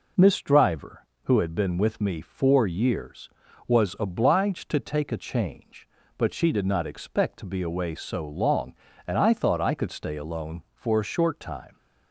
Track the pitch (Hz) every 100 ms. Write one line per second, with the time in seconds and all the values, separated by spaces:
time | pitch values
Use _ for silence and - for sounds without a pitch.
0 | _ - 190 - - 143 113 80 - -
1 | _ _ - 123 85 85 98 87 110 -
2 | 101 82 - - 135 139 104 87 127 82
3 | 65 - - _ _ - - 120 101 -
4 | 101 92 123 180 202 180 - 147 - 151
5 | 147 113 - 123 90 - _ - _ _
6 | _ - 113 - 170 107 95 95 78 -
7 | - - 175 - 95 92 85 90 87 82
8 | - 95 76 76 123 98 65 - - -
9 | - 95 190 233 117 85 92 - 92 -
10 | 80 76 78 82 78 82 - _ 117 110
11 | 104 - 170 - - 69 - _ _ _
12 | _